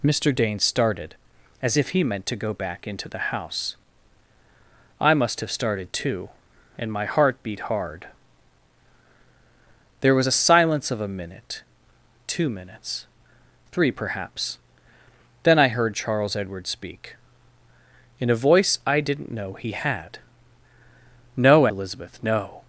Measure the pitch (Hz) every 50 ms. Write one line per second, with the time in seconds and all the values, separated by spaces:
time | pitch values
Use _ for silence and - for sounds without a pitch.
0 | - 147 147 - - 147 131 127 117 107 107 101 - - - 127 117 110 104 87
1 | 80 78 - _ _ _ _ - - _ _ _ - 120 - 151 131 - - 185
2 | 175 123 101 98 - - 123 101 - 107 101 - 95 90 87 - - 107 101 92
3 | - - - 101 - - - 107 85 80 - - - - - _ _ _ _ _
4 | _ _ _ _ _ _ _ _ _ _ _ _ - _ _ _ _ _ _ _
5 | 151 151 160 151 123 117 - - - - - - 123 113 104 98 92 85 - -
6 | - 147 113 87 92 - - _ _ _ _ - _ _ _ - 117 113 107 104
7 | 104 - - 156 147 135 127 _ _ 110 104 98 - - - 104 92 82 76 80
8 | - - - _ _ _ _ _ _ _ _ _ _ _ _ _ _ _ _ _
9 | _ _ _ _ _ _ _ _ _ _ _ _ _ _ - _ _ _ _ _
10 | - 131 135 131 127 131 - - - - 170 170 170 165 156 143 - - 127 107
11 | 104 98 98 92 87 85 92 104 _ _ - - - _ _ _ _ _ _ _
12 | _ _ _ _ _ - - - 170 143 110 92 90 87 80 - - - - -
13 | - _ _ _ _ _ _ _ _ _ _ _ _ _ - 185 170 131 - -
14 | 110 98 - 98 90 - _ - - - - _ _ _ _ _ _ _ - -
15 | - - _ _ _ _ _ _ _ 165 165 156 139 127 113 120 117 113 101 -
16 | - - 110 107 104 101 - 107 101 95 98 92 87 - - - - 87 - -
17 | - - - _ _ _ _ _ _ _ _ _ _ _ _ _ _ _ - -
18 | - _ _ _ 131 120 120 113 123 139 170 185 196 - - - _ - 143 151
19 | 147 143 143 147 - - - 110 101 95 95 - - 113 98 - - 147 123 90
20 | 80 - - - _ _ _ _ _ _ _ _ _ _ _ _ - - - -
21 | - - - - _ - - 127 123 135 143 160 139 110 101 98 98 92 - -
22 | 90 95 - - - 110 110 107 98 - - - -